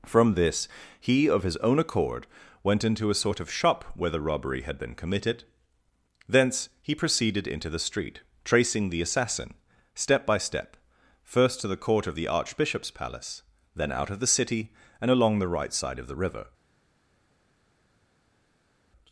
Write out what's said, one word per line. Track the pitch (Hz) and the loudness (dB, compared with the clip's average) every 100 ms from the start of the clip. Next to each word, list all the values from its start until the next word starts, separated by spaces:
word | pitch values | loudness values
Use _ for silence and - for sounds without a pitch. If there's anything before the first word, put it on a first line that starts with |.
From | - 113 117 | 4 6 6
this, | 90 82 - - - - - | 6 2 2 -8 -12 -20 -8
he, | - 131 151 | 2 4 4
of | 101 | 2
his | 90 80 | 0 0
own | 113 139 | 2 2
accord, | 160 - 67 60 - - - _ | 2 -2 -2 -4 -12 -20 -20 _
went | 98 104 | 0 2
into | 113 107 107 | 2 0 0
a | |
sort | 101 104 104 | 0 0 -4
of | 82 | -6
shop | - 175 - - | 0 2 2 -6
where | - 85 | -4 -2
the | 80 | -2
robbery | 76 73 65 65 | -2 -2 -4 -6
had | 71 69 | -8 -10
been | 62 | -10
committed; | - 80 101 113 117 - _ _ _ _ _ _ _ - | -8 -4 -2 -2 -4 -12 _ _ _ _ _ _ _ 4
thence | 131 131 127 - _ | 4 4 0 -8 _
he | - | -6
proceeded | - 170 - 110 101 - | -4 0 2 2 0 -4
into | 73 80 | -8 -6
the | 80 | -4
street, | - 104 82 - _ _ | -4 -4 -6 -12 _ _
tracing | - 120 123 110 98 | 2 4 4 0 -2
the | 85 | -2
assassin, | 85 135 120 - 60 - _ _ _ | 0 -2 -2 -6 -8 -16 _ _ _
step | - - 139 | -10 2 2
by | - 104 | 4 0
step, | - - - - _ _ _ _ | 0 -6 -8 -20 _ _ _ _
first | _ 123 127 - | _ 4 4 2
to | 104 | -6
the | 95 | -4
court | - 110 95 | 0 0 0
of | 78 | -4
the | 82 | -2
archbishop's | 85 - - 151 - - | -2 -2 -4 -2 -2 -8
palace, | - 62 60 - - _ _ _ 90 | -10 -10 -10 -14 -16 _ _ _ -6
then | 76 | -4
out | 65 71 | -2 -4
of | 98 | -4
the | 120 | 0
city, | - 120 113 107 _ - _ | 0 0 -2 -4 _ -20 _
and | 120 | 2
along | 127 113 104 | 4 4 4
the | 92 | 0
right | 82 71 | -2 -2
side | - 67 64 | -4 -6 -8
of | 60 | -10
the | 69 | -4
river. | 90 57 - _ _ _ _ _ _ _ _ _ _ _ _ _ _ _ _ _ _ _ _ _ _ _ _ _ _ | -4 -4 -14 _ _ _ _ _ _ _ _ _ _ _ _ _ _ _ _ _ _ _ _ _ _ _ _ _ _